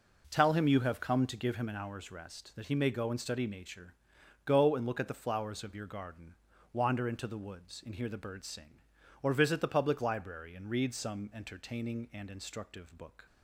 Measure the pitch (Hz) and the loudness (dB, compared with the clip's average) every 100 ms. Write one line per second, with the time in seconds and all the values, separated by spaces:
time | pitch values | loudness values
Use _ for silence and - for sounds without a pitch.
0 | _ _ - - 156 160 151 135 123 113 | _ _ -4 6 6 6 6 6 4 0
1 | - 127 127 110 123 110 113 101 101 98 | 2 4 4 0 -2 0 -4 -4 -6 -8
2 | - 90 82 - - - 110 143 139 113 | -10 -14 -14 -16 -16 -14 -2 2 2 2
3 | 117 120 - 123 120 95 90 - 87 _ | -2 -2 -2 -2 -2 -4 -12 -14 -16 _
4 | _ _ - _ - 139 147 135 120 123 | _ _ -20 _ 6 8 8 6 0 -2
5 | 127 - 120 110 107 101 107 104 104 104 | -4 -4 -2 -2 -2 -6 -10 -10 -10 -8
6 | 92 82 82 - _ _ - 120 123 127 | -10 -12 -18 -20 _ _ -8 2 4 4
7 | 120 117 110 110 98 92 87 - 117 98 | 0 -2 -6 -6 -8 -12 -14 -14 -10 -6
8 | 120 104 101 95 - - 76 - _ _ | -4 -4 -8 -10 -12 -14 -16 -20 _ _
9 | - - 139 135 151 160 143 156 139 143 | -20 -2 0 6 4 4 2 2 2 2
10 | 117 110 90 82 82 90 101 120 131 - | 0 -2 -4 -12 -12 -12 -2 0 0 -2
11 | 113 104 101 113 101 92 - 120 117 117 | -6 -6 -8 -10 -12 -12 -8 -6 -4 -6
12 | 117 104 98 95 - 110 - 98 85 82 | -8 -10 -10 -10 -10 -10 -10 -14 -16 -16
13 | 82 - - _ | -16 -16 -20 _